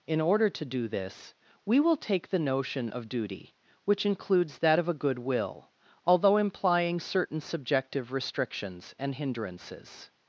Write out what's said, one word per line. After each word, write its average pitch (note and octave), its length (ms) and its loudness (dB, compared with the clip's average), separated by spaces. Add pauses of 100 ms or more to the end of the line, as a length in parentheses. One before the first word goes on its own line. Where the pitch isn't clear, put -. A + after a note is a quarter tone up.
In D#3 120 0
order G3+ 300 2
to - 160 -6
do B2 220 -2
this, G2 460 -6 (320)
we A#3 140 4
will D#4+ 180 4
take - 320 -2
the F#3 100 0
notion C3+ 500 -2
of A#2 200 -8
duty, G#2 460 -6 (300)
which G3+ 200 0
includes F#3 540 0
that D#3+ 200 6
of E3 100 0
a E3+ 60 0
good C3+ 240 0
will, A2+ 520 -2 (360)
although F3+ 320 6
implying F3 640 2
certain E3 400 -2
subjective C3 720 -2
restrictions G#2 880 -6
and C3+ 160 -4
hindrances. A2+ 960 -8 (180)